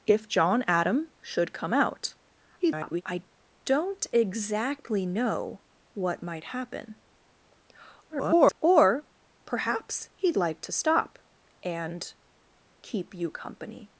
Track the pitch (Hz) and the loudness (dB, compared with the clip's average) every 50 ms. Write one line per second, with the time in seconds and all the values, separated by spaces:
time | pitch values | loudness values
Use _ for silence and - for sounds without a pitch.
0 | _ - 208 220 220 - - 185 165 175 202 247 - - 175 170 170 175 208 285 | _ 4 4 4 2 0 2 4 4 4 4 2 2 2 2 2 4 2 2 0
1 | 330 - _ _ - - - - 170 170 - - - 165 214 277 - - - - | -2 -4 _ _ -16 -4 0 0 0 0 -2 -6 -4 0 2 2 2 2 0 -6
2 | - - - _ _ _ _ _ _ _ _ _ - 330 156 156 151 - 160 175 | -10 -12 -12 _ _ _ _ _ _ _ _ _ 0 0 0 -2 -6 -6 -6 -6
3 | - - 180 175 - _ _ _ _ _ _ _ _ - 262 294 339 381 392 - | -6 -4 -8 -8 -8 _ _ _ _ _ _ _ _ 0 0 0 0 -2 -6 -6
4 | - - - 233 226 190 180 220 208 208 208 208 226 262 285 - - - 220 196 | -8 0 2 2 2 2 -2 -6 -4 -4 -2 -2 -2 -4 -6 -6 -6 -4 -2 -2
5 | 185 180 180 208 254 233 170 - 90 - - 190 _ _ _ _ _ _ _ 214 | -2 -2 -2 0 0 0 -2 -2 -4 -6 -10 -14 _ _ _ _ _ _ _ -4
6 | 180 180 170 - 175 175 165 160 - - - 254 262 - - - - - 214 _ | -2 -2 -4 -4 -8 -8 -8 -10 -10 -10 -10 -10 -10 -8 -10 -12 -12 -12 -18 _
7 | _ _ _ _ _ _ _ _ _ _ _ _ _ _ - - - - - - | _ _ _ _ _ _ _ _ _ _ _ _ _ _ -20 -20 -20 -20 -20 -20
8 | _ _ 311 285 - - 320 339 311 196 - _ - 330 370 339 208 185 226 294 | _ _ -6 -4 0 4 6 6 6 6 4 _ 2 6 6 8 6 6 4 0
9 | - _ _ _ _ _ _ _ _ - - 220 - 226 240 453 - - - - | -4 _ _ _ _ _ _ _ _ -6 -6 -4 -2 -4 -4 -6 -6 -10 -12 -12
10 | - - _ _ - 349 330 - 180 165 160 - - - - - - 320 320 311 | -12 -16 _ _ -2 0 2 2 0 0 -2 -6 -10 -8 -8 -2 0 2 2 2
11 | - - _ - _ _ _ _ _ _ _ _ - 180 170 165 165 165 165 175 | 0 -2 _ -20 _ _ _ _ _ _ _ _ -6 -6 -6 -4 -6 -6 -8 -10
12 | - - - _ _ _ _ _ _ _ _ _ _ _ _ _ - - - 202 | -12 -14 -16 _ _ _ _ _ _ _ _ _ _ _ _ _ -12 -6 -4 -4
13 | 180 - - 175 170 156 - - - - - _ - 202 202 202 202 - _ | -4 -6 -6 -6 -6 -6 -6 -10 -12 -12 -12 _ -14 -14 -14 -16 -18 -18 _